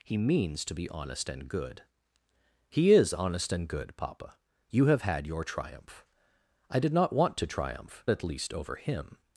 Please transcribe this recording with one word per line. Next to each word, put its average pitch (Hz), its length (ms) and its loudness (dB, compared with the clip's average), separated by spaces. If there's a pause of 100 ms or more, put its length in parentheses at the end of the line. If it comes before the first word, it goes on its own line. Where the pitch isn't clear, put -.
He 110 140 -2
means 104 480 0
to - 100 -8
be 85 140 -6
honest 69 400 -6
and 67 180 -10
good." 67 360 -6 (880)
"He 180 220 6
is 143 200 8
honest 90 380 -2
and 87 160 -2
good, - 300 -6
papa." - 400 -10 (340)
"You 127 140 6
have 143 160 6
had 76 260 -2
your 80 160 -4
triumph." - 640 -10 (640)
"I - 80 0
did 147 140 2
not 175 200 2
want 156 260 2
to - 100 -2
triumph; - 600 -6
at 101 140 0
least 78 280 -6
over - 220 -6
him." 107 440 -6 (180)